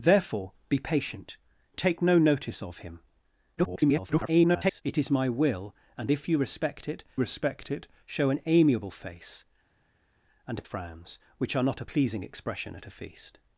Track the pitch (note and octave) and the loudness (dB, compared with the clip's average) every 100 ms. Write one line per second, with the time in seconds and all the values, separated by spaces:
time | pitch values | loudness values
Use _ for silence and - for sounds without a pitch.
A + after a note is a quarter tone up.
0 | C3+ G3 - G#2+ F#2+ _ _ C#3 - D#3+ | 6 4 4 -6 -6 _ _ -2 0 -2
1 | - G2 - - _ _ _ - F#3 E3+ | -2 -10 -16 -20 _ _ _ 0 0 2
2 | F3 F3 D3+ C#3+ - - F#2 - E2 E2+ | 4 6 6 4 -2 -8 -10 -10 -14 -16
3 | _ _ _ _ _ - F3+ F3+ D3 D3 | _ _ _ _ _ -4 -2 2 2 2
4 | F#2+ D#3+ F#3+ E3 E3+ F3 F#3+ - C#3 C#3+ | 0 -2 2 4 4 4 0 -2 -4 -2
5 | C3+ C3+ C3 A#2+ D3+ F#2 G2+ _ _ - | 0 0 0 2 0 0 -6 _ _ -8
6 | A2+ C#3+ - D#3 B2+ - D3+ - - E3+ | -2 -2 0 0 0 -2 -6 -6 -10 -10
7 | - - A#2+ - D3 - - C#3 - _ | -10 -4 -4 -2 -4 -4 -8 -8 -10 _
8 | - - C#3 C#3+ D#3+ E3 D#3 A#2 F#2+ - | -10 0 0 0 4 6 6 4 -2 -10
9 | F#2 F2 - - _ _ _ _ _ _ | -14 -14 -16 -18 _ _ _ _ _ _
10 | _ _ _ _ - A2+ - G2+ F2 E2 | _ _ _ _ -10 -10 -8 -10 -10 -14
11 | E2+ - _ _ B2+ C#3 C3 B2 - D#3 | -18 -20 _ _ -4 0 0 -2 -4 0
12 | B2+ G#2+ F#2 - - - - F2+ - - | 0 -2 -8 -8 -8 -8 -10 -12 -16 -14
13 | F2 - - _ _ | -16 -16 -20 _ _